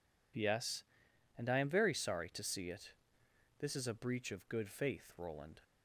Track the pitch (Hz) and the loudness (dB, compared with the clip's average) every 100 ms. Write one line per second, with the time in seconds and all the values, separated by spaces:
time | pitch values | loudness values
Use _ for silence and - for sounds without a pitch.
0 | _ _ _ 113 104 110 - - - _ | _ _ _ 0 2 2 0 -6 -10 _
1 | _ _ _ - 120 131 139 175 220 123 | _ _ _ -4 2 4 6 4 4 2
2 | - 90 85 - - - 87 85 - - | 0 0 -2 -4 -4 -2 -4 -6 -10 -20
3 | _ _ _ _ _ _ 147 143 123 110 | _ _ _ _ _ _ -4 -2 -2 -2
4 | 123 123 - 95 - 117 104 - 139 92 | -2 -2 -2 -6 -2 -2 -2 0 0 0
5 | - - 85 76 78 76 _ _ | -8 -8 -6 -6 -10 -14 _ _